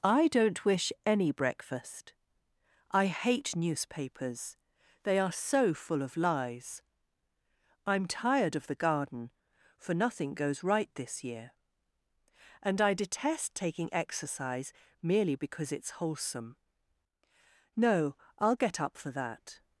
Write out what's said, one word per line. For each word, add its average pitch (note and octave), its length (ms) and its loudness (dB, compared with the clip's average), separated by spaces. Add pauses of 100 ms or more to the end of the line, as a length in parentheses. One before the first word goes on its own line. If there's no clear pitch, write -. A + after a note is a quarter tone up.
"I C4+ 260 6
don't A3 360 2
wish G3 260 4 (140)
any G3 260 4
breakfast; - 840 -6 (760)
I G3 160 4
hate A3+ 500 0
newspapers, C#3 1000 -4 (460)
they G3 160 2
are F#3+ 120 2
so A3+ 440 2
full D3+ 260 -2
of C3+ 160 -4
lies; C3+ 640 -2 (1040)
I'm G3 220 2
tired A#3+ 480 0
of D3+ 100 -2
the - 100 -6
garden, C#3+ 560 0 (460)
for - 160 -4
nothing E3+ 400 0
goes C#3+ 300 -2
right G#3 320 0
this - 280 -8
year; A#2 280 -10 (1120)
and G3 180 2
I G3+ 140 6
detest C4 580 -2
taking E3+ 400 -4
exercise C3+ 800 -4 (300)
merely F3 320 2
because - 360 -6
it's - 200 -6
wholesome. C#3 680 -6 (1160)
No, F#3+ 420 4 (220)
I'll A3 160 4
get A3 260 -2
up - 160 -4
for - 140 -10
that." B2 500 -8 (200)